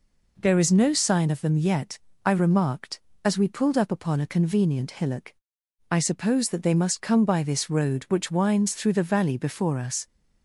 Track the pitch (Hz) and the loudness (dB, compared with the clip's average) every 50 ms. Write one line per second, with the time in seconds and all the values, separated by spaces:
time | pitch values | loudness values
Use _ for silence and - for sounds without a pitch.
0 | _ _ _ _ _ _ _ - - 196 185 180 175 170 185 196 233 285 302 - | _ _ _ _ _ _ _ -2 0 2 4 4 4 4 4 4 4 4 2 0
1 | - - 196 175 165 151 156 - - 156 156 156 156 190 190 147 127 _ - - | 0 0 0 2 2 0 -2 -2 -2 0 0 0 0 0 -2 -2 -4 _ -14 -20
2 | _ - - _ _ 196 196 180 180 170 175 196 180 139 127 - - - - - | _ -20 -20 _ _ 0 2 2 2 4 4 4 2 0 -2 -6 -10 -18 -18 -20
3 | _ _ - _ - 208 190 190 202 190 - - 262 285 269 262 208 - 185 - | _ _ -20 _ -2 -2 0 0 -2 -2 0 -2 -2 0 2 0 0 0 -4 -6
4 | - 165 156 143 147 - - 175 170 160 196 208 196 170 139 131 127 135 - - | -2 -2 -2 -2 -2 -2 0 0 0 2 2 2 2 2 0 -2 -4 -6 -6 -6
5 | 175 139 127 123 _ - _ _ _ _ _ _ _ _ _ _ _ _ 170 170 | -4 -4 -4 -6 _ -18 _ _ _ _ _ _ _ _ _ _ _ _ -2 -2
6 | 160 - 165 - - 214 254 269 240 - - 170 - 170 165 170 180 180 - - | 0 -2 -4 -4 -2 0 0 0 -2 -2 -6 -2 0 2 2 2 2 0 -4 -6
7 | - - 226 226 214 196 190 165 151 147 143 139 - - 151 156 147 139 135 131 | -2 0 2 2 4 2 2 0 0 -2 -4 -4 -4 -2 -2 0 0 0 -2 -4
8 | - _ 190 180 - - 165 175 190 208 208 202 208 202 - - - 214 185 196 | -2 _ -2 -2 -2 -2 -2 0 0 2 2 0 0 -2 -4 -2 -2 0 0 0
9 | 175 165 202 202 196 151 131 123 - 147 - - 190 165 143 127 123 127 - - | 0 0 0 0 0 0 -2 -2 -4 -6 -4 -2 -2 -2 -2 -4 -4 -6 -8 -8
10 | - _ _ _ _ _ _ _ | -10 _ _ _ _ _ _ _